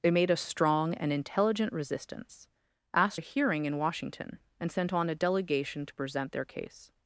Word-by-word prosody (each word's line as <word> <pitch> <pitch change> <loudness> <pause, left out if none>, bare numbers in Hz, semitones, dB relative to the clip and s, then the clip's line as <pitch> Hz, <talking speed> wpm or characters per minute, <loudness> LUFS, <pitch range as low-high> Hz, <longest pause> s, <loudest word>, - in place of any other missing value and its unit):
They 170 - +5
made 175 +1 +5
a 175 - +4
strong 160 0 +2
and 150 -2 -1
intelligent 210 +9 +1
resistance, 150 -3 -7 0.5
asked 180 0 +4
a 165 - -5
hearing 165 - +1
in 145 0 -2
Washington 160 +3 -4 0.2
and 170 -1 -3
sent 180 -1 -1
on 170 -2 +1
a 160 - -1
delegation 155 -5 0
to - - -15
present 135 -1 -4
their - - -3
case. - - -12
165 Hz, 180 wpm, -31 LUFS, 145-180 Hz, 0.5 s, They